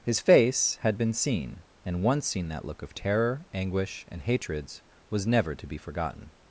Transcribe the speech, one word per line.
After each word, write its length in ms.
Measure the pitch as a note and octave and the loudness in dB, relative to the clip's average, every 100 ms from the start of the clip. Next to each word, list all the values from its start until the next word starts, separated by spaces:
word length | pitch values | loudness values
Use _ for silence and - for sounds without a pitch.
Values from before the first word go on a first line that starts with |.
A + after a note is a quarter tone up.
His 160 | - A#2 | -2 0
face 560 | - E3+ A#2 - - - | 8 8 8 2 -2 0
had 160 | A2 G#2+ | 0 2
been 160 | A2+ | 0
seen, 500 | A2 D3 G#2 B1+ F2 - _ | 0 -2 -2 -4 -10 -18 _
and 180 | F2+ F2 | -4 0
once 220 | G2+ C#3+ | 2 2
seen 220 | - - E2 | -2 -4 -4
that 180 | D#2 | -6
look 160 | - D2+ | -8 -10
of 120 | D#2 | -12
terror, 520 | - G2 G#2+ A#2 C3+ F3 | -6 0 2 0 -2 -8
anguish 520 | F#2 F#2+ F#2+ F#2+ - - | -6 -2 -2 -2 -8 -12
and 140 | F2 | -8
hatreds 600 | D2 B2 - D#2 C#2+ - _ - - | -2 -2 0 -6 -6 -16 _ -20 -6
was 180 | G#2+ G2+ | -2 2
never 280 | A#2+ D#2+ | 2 2
to 120 | C#2+ - | -6 -8
be 100 | D2+ | -10
forgotten. 540 | - D#2 D#2+ - D2+ - - | -8 -4 -4 -6 -18 -20 -20